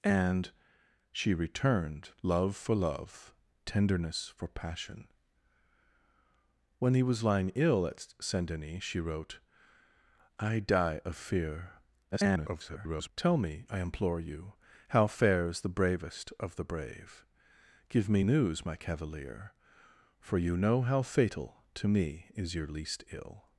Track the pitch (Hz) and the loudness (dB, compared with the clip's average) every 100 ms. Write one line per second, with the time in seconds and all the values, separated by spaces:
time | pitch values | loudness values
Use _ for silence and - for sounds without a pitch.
0 | 101 98 92 92 90 _ _ _ _ _ | 4 4 4 2 -2 _ _ _ _ _
1 | _ - 110 85 82 - 135 110 78 76 | _ -2 2 2 0 0 2 2 0 -8
2 | - _ 92 87 95 101 - 107 85 71 | -14 _ 0 2 2 -2 -2 0 0 -2
3 | - - - _ _ _ - 104 101 92 | -10 -16 -20 _ _ _ -4 2 2 2
4 | 82 - - - 87 - 85 82 - 107 | -2 -6 -10 -12 -10 -8 -8 -8 -10 -14
5 | - _ _ _ _ _ _ _ _ _ | -18 _ _ _ _ _ _ _ _ _
6 | _ _ _ _ _ _ _ _ 127 127 | _ _ _ _ _ _ _ _ 4 4
7 | 127 113 110 101 92 117 165 107 82 - | 4 2 4 4 2 2 4 4 2 -4
8 | - - - 95 85 80 76 87 - 90 | -18 -10 -4 -2 -2 -4 -6 -8 -6 -4
9 | 82 78 80 - _ _ _ _ _ _ | -4 -6 -8 -16 _ _ _ _ _ _
10 | _ _ _ - 107 113 101 95 85 78 | _ _ _ -6 -2 -2 2 4 4 -2
11 | - 80 - 92 80 78 90 - _ _ | -8 -10 -2 -2 -2 -6 -12 -18 _ _
12 | _ - 202 190 76 80 - - 80 78 | _ 0 2 2 -2 -8 -10 -12 -6 -6
13 | - - 175 170 87 78 - 98 90 - | -6 -2 0 2 0 -6 -8 -6 -4 -2
14 | 95 85 80 73 92 _ _ - _ 123 | -2 -2 -6 -10 -14 _ _ -20 _ 4
15 | 107 - 107 92 85 85 98 90 92 90 | 4 4 4 6 2 -2 -4 2 2 2
16 | 76 - - - 92 - 95 82 65 - | -4 -12 -14 -8 -8 -6 -6 -6 -8 -12
17 | - - _ _ _ _ _ _ _ 123 | -18 -20 _ _ _ _ _ _ _ 0
18 | 101 101 98 151 104 80 85 78 - 78 | 4 4 6 4 2 0 -6 -8 -6 -4
19 | 78 78 69 57 101 _ _ _ - _ | -6 -8 -10 -14 -16 _ _ _ -20 _
20 | _ _ - 95 87 87 104 123 123 135 | _ _ -2 0 2 2 2 2 2 0
21 | 123 - 113 - 62 _ _ - 104 104 | 2 2 2 0 -10 _ _ -4 2 2
22 | 80 80 - - 87 85 76 78 76 - | 2 -4 -12 -8 -6 -4 -6 -8 -8 -10
23 | - - - 104 _ | -10 -14 -14 -18 _